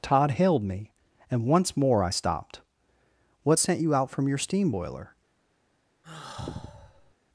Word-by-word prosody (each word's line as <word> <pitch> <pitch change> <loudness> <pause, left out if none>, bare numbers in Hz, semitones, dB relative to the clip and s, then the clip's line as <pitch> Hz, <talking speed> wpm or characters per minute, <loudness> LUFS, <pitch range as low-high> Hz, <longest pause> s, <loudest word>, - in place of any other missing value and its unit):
Todd 140 +1 +3
hailed 175 - +2
me, 100 +3 -8 0.4
and 120 -3 -2
once 175 +6 +2
more 130 -7 +3
I 90 - -3
stopped. 90 - -4 0.8
"What 155 +3 +4
sent 175 -1 +3
you 160 -2 0
out 130 -1 +1
from 140 -5 -3
your 140 0 -1
steam 190 +2 -1
boiler?" 90 - -8
140 Hz, 130 wpm, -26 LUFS, 120-160 Hz, 0.8 s, What